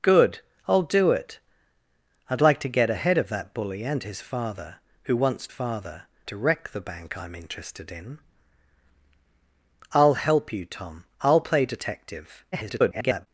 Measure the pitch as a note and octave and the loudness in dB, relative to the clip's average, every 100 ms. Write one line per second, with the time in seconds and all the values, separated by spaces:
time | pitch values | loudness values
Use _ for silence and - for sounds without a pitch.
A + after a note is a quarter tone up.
0 | - F#3 A2 - _ _ - F#3+ E3+ G3 | 8 6 6 2 _ _ 0 0 2 2
1 | F#3 A2 - - _ _ _ _ _ _ | 4 2 -2 -20 _ _ _ _ _ _
2 | _ _ _ B2+ D3+ D3 C3 B2 A2+ G#2 | _ _ _ 4 4 4 -2 0 0 0
3 | F3 F3 G#2 G#2 F#2 - G2+ F#2+ A#2+ D3 | 0 0 0 -6 -6 -6 -6 -6 -6 -6
4 | G#2+ G2+ - B2 A#2 F#2+ E2 F#2 _ _ | -6 -12 -8 -6 -6 -8 -14 -18 _ _
5 | - A#2+ C3+ B2 - - A#2+ A2 F2 E2 | -2 2 2 0 -10 -8 -6 -6 -8 -14
6 | - _ - G2+ C3 D#3+ - G#2 F2+ E2+ | -20 _ -14 -4 -2 -2 -6 -10 -10 -12
7 | E2 F2+ F2 E2+ E2+ - - - E2+ E2+ | -12 -12 -12 -14 -12 -12 -12 -14 -14 -14
8 | G2 D3+ _ _ _ _ _ _ _ _ | -14 -16 _ _ _ _ _ _ _ _
9 | _ _ _ _ _ _ _ _ - D3+ | _ _ _ _ _ _ _ _ -2 6
10 | D3 C3+ - D#3 - G#2 F2 - F2 D#2+ | 6 4 0 0 0 -10 -8 -12 -12 -14
11 | - _ C#3 D#3+ - D#3 C3 A2 - F2+ | -20 _ 4 4 4 0 0 -4 -8 -8
12 | - D#2+ - - _ - A2 A2+ G#2 - | -12 -14 -14 -20 _ -10 -8 2 2 2
13 | - G2 - | -2 -4 -6